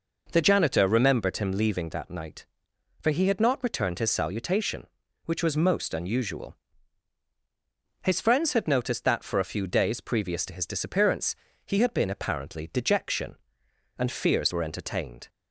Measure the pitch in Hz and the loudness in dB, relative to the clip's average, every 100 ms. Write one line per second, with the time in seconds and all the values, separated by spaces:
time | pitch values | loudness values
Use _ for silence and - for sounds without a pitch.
0 | _ _ - 170 160 202 160 113 98 113 | _ _ 0 2 4 4 4 4 6 6
1 | 131 131 92 - 98 95 110 92 82 82 | 6 4 2 0 -2 2 0 0 -2 -6
2 | - 85 80 - - _ _ _ _ _ | -6 -8 -8 -12 -20 _ _ _ _ _
3 | 160 147 190 190 226 269 247 - 95 87 | -2 2 0 2 0 0 -4 -2 -2 0
4 | 113 - 80 104 - 190 - 65 - _ | -2 0 -2 -4 -2 -2 -2 -8 -12 _
5 | _ _ - 160 165 147 175 135 - 82 | _ _ -6 -2 0 2 2 2 -2 -4
6 | 90 120 101 71 58 - _ _ _ _ | -2 -2 -2 -6 -10 -16 _ _ _ _
7 | _ _ _ _ _ _ _ _ _ _ | _ _ _ _ _ _ _ _ _ _
8 | - 180 - 262 330 240 - 135 120 123 | -2 0 2 2 2 -2 2 0 0 -2
9 | - 117 - 98 92 107 95 110 98 117 | 0 -2 0 0 0 -2 0 2 0 -2
10 | - 117 92 82 - 87 - 98 - 190 | -2 -2 -2 -4 -6 -8 -6 -6 -2 2
11 | 208 95 - - _ _ - 202 240 160 | 2 2 -4 -8 _ _ -4 0 2 0
12 | 98 95 - 76 71 80 80 - - 202 | -2 -2 -4 -4 -4 -8 -4 -2 0 0
13 | - - 64 - _ _ _ _ _ - | 0 -6 -6 -10 _ _ _ _ _ -4
14 | 127 - 180 101 76 85 80 82 - 98 | -4 0 2 2 2 0 -2 -4 -4 -4
15 | 69 60 - _ _ | -6 -12 -20 _ _